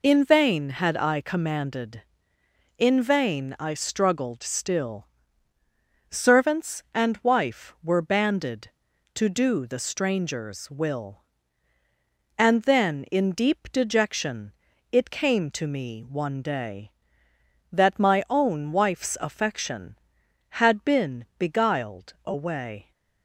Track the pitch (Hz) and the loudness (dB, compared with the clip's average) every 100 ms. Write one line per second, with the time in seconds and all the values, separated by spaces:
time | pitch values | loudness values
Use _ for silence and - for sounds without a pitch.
0 | 277 285 277 302 285 165 143 127 175 156 | 6 6 6 6 6 0 -2 -2 0 0
1 | 151 151 - 180 160 151 139 131 113 113 | 0 -2 -2 -2 -2 -2 -4 -6 -10 -14
2 | _ _ _ _ _ _ _ _ 240 262 | _ _ _ _ _ _ _ _ 2 2
3 | 240 285 247 143 135 135 160 151 - - | 2 2 2 -2 -6 -6 -6 -6 -8 0
4 | 190 165 123 117 - - - 175 123 104 | 0 2 -4 -8 -8 -6 -2 -2 -2 -8
5 | - _ _ _ _ _ _ _ _ _ | -16 _ _ _ _ _ _ _ _ _
6 | _ - - 247 302 311 - - _ 220 | _ 0 6 6 4 -2 -6 -14 _ -2
7 | 233 220 247 247 135 - - _ 165 175 | -2 0 0 2 0 -8 -20 _ 0 0
8 | 160 196 208 196 139 113 - _ _ _ | 2 0 0 -2 -4 -8 -14 _ _ _
9 | _ - 214 185 262 196 123 127 - - | _ -2 -2 2 0 0 -4 -8 -8 -4
10 | 190 190 170 127 110 98 - 139 156 131 | -2 -2 -4 -6 -10 -14 -16 -6 -4 -4
11 | 101 101 _ _ _ _ _ _ _ _ | -8 -16 _ _ _ _ _ _ _ _
12 | _ _ _ - 226 233 262 262 190 147 | _ _ _ 2 4 4 4 2 2 -2
13 | - 185 196 180 247 - - 262 233 226 | -2 0 0 2 0 0 -4 -2 0 0
14 | 214 - 151 117 104 _ _ _ _ 247 | 0 -4 -6 -8 -12 _ _ _ _ 0
15 | - - 294 226 151 - 156 139 123 110 | 0 -4 0 0 -2 -4 -6 -4 -8 -10
16 | 120 143 147 139 131 143 117 101 104 _ | -10 -6 -6 -6 -6 -6 -6 -10 -16 _
17 | _ _ _ _ _ _ _ 170 190 - | _ _ _ _ _ _ _ 4 4 6
18 | 196 196 - 277 196 156 147 175 208 175 | 4 4 2 0 2 -2 -2 0 0 0
19 | - - 147 - 214 - - 113 92 - | -8 -6 -8 -4 -4 -4 -8 -8 -10 -20
20 | _ _ _ _ _ - 233 220 - 285 | _ _ _ _ _ 2 4 4 2 2
21 | 160 123 117 _ 175 220 226 156 107 95 | 0 -6 -14 _ -2 0 2 0 -4 -10
22 | - _ - 143 165 151 120 104 _ _ | -20 _ -8 -6 -6 -6 -8 -12 _ _
23 | _ _ | _ _